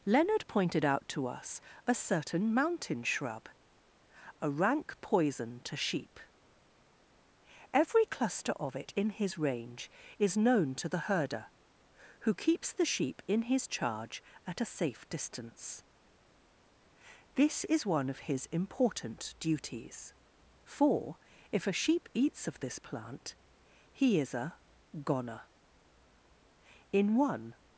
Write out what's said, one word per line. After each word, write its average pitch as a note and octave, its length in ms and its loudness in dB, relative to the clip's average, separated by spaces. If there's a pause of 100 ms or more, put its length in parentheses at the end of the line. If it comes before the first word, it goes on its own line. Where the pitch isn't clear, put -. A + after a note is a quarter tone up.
Leonard E4 420 4
pointed F3 360 2
out C#3 240 2
to C3+ 200 -2
us - 340 -10 (240)
a B3 80 4
certain G3 600 0
mountain C4 500 0
shrub, B2 440 -4 (920)
a D#3 100 0
rank G3 500 0
poison B2+ 600 0
to - 160 -8
sheep. - 440 -6 (1500)
Every G#4+ 360 6
cluster - 460 -2
of - 220 -4
it C#3 200 -6
in G#3 160 2
his G3 260 -2
range B2 540 -4 (260)
is G3+ 200 2
known G#3+ 380 6
to E3 140 -4
the E3+ 160 -2
herder, C#3 420 0 (720)
who A3 140 2
keeps - 380 0
the F4+ 140 0
sheep - 420 -2
in A3 160 2
his B3 240 0
charge A2+ 560 -4 (240)
at F3 140 -6
a - 100 -2
safe - 380 -4
distance. - 760 -10 (1500)
This D4 300 4
is - 200 0
one D3 240 2
of - 180 -8
his C3+ 260 0
important E3+ 880 -2
duties; - 720 -4 (500)
for, - 540 2 (340)
if - 160 0
a G3 60 0
sheep - 400 0
eats - 340 0
of - 140 -8
this B2+ 180 -8
plant, A#2 560 -12 (560)
he B3 260 4
is C#3 160 2
a C3 280 -4 (320)
"goner." B2+ 560 -4 (1400)
In G3+ 240 4
one B2 380 0 (220)